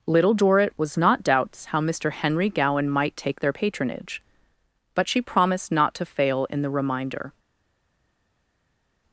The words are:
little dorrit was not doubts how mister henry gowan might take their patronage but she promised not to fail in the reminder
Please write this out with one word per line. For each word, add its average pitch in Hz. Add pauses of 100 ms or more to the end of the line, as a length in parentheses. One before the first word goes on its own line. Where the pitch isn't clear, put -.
little 165
dorrit 196
was 156
not 180
doubts -
how -
mister 156
henry 160
gowan 143
might 143
take -
their 143
patronage - (720)
but 185
she 247
promised 185
not 151
to 175
fail 135
in 143
the 143
reminder 135 (1800)